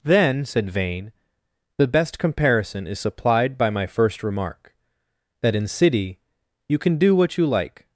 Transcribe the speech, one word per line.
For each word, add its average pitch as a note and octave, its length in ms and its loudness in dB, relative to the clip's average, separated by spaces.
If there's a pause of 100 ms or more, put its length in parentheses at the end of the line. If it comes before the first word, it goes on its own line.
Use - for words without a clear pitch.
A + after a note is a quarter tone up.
"Then," C#3+ 420 2
said G#2+ 240 -4
Vane, F#2 420 -4 (640)
"the C#3 100 2
best D#3 320 -2
comparison A#2+ 680 0
is F#2+ 120 -8
supplied A#2+ 580 0
by A#2 120 2
my G2+ 180 -2
first A2 360 0
remark G2 520 -8 (680)
that A2+ 140 0
in G#2 120 -2
city G#2 520 0 (480)
you D3 120 0
can E3+ 180 0
do G3 180 4
what F3+ 220 2
you E3+ 80 2
like. G#2+ 500 -4